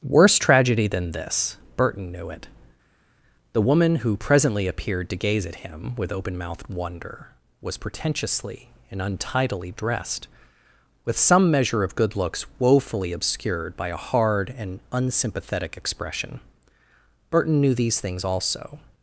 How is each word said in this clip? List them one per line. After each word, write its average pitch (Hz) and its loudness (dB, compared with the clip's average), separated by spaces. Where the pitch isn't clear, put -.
Worse 147 6
tragedy 123 6
than 90 -2
this, - -4
Burton 98 0
knew 87 -8
it. - -14
The 113 2
woman 160 4
who 110 0
presently 120 4
appeared 90 -4
to 95 -2
gaze 104 0
at 82 -10
him 87 -10
with 92 -2
open 92 -4
mouthed 85 -8
wonder, 85 -8
was - -6
pretentiously - -6
and 95 -8
untidily 98 -2
dressed, - -6
with 117 -2
some 180 6
measure 120 2
of - -4
good 110 0
looks 90 -4
woefully 123 4
obscured 85 -4
by 90 -6
a 85 -6
hard 107 2
and 98 -8
unsympathetic 113 -2
expression. - -8
Burton 156 4
knew 135 4
these 117 0
things 90 -6
also. - -4